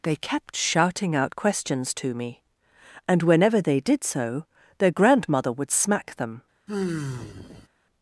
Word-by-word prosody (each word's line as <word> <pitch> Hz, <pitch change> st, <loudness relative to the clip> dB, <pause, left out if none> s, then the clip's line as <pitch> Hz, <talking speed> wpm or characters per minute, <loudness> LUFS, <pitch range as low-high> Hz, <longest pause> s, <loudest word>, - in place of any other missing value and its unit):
They 160 Hz, -2 st, -1 dB
kept 295 Hz, -, -6 dB
shouting 175 Hz, 0 st, +1 dB
out 135 Hz, -1 st, -1 dB
questions 145 Hz, -10 st, -2 dB
to 130 Hz, -3 st, -5 dB
me, 120 Hz, 0 st, -10 dB, 0.7 s
and 180 Hz, -2 st, +4 dB
whenever 185 Hz, +6 st, +5 dB
they 145 Hz, -6 st, +1 dB
did 275 Hz, -, 0 dB
so 130 Hz, +3 st, -3 dB, 0.3 s
their 190 Hz, -4 st, +4 dB
grandmother 170 Hz, -, +4 dB
would 140 Hz, +4 st, -7 dB
smack 205 Hz, -1 st, +2 dB
them. 120 Hz, -1 st, -8 dB
160 Hz, 125 wpm, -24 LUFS, 130-200 Hz, 0.7 s, whenever